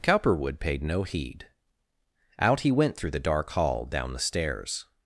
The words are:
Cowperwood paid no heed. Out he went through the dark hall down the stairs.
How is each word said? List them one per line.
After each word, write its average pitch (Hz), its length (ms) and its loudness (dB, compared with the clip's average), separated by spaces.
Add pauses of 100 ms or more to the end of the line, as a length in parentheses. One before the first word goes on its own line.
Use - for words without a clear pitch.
Cowperwood 82 580 2
paid 71 240 -2
no 85 200 0
heed. 73 440 -6 (920)
Out 123 220 4
he 143 100 4
went 143 260 2
through 82 140 -4
the 76 80 -2
dark 76 320 0
hall 65 340 0
down 64 280 -4
the 64 60 -8
stairs. 67 640 -4 (200)